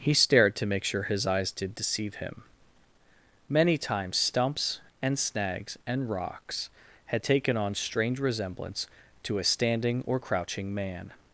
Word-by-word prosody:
He 150 +1 +3
stared 100 -6 +8
to - - -2
make 100 -1 -1
sure 100 - -1
his 100 -2 -1
eyes 95 0 +1
did 95 +2 -7
deceive 105 -2 -1
him. - - -10 1.1
Many 160 +3 +4
times 100 -8 -2
stumps 130 +4 +2 0.2
and 135 +1 0
snags 100 -6 -2
and 125 0 -3
rocks 95 -4 -5 0.4
had - - -3
taken 135 -3 +2
on 100 -1 -2
strange 115 +5 -1
resemblance 110 -9 -3 0.4
to - - -2
a - - -3
standing 120 +1 +2
or 130 +1 0
crouching 100 -3 -4
man. 95 -3 -7
110 Hz, 150 wpm, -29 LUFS, 100-130 Hz, 1.1 s, stared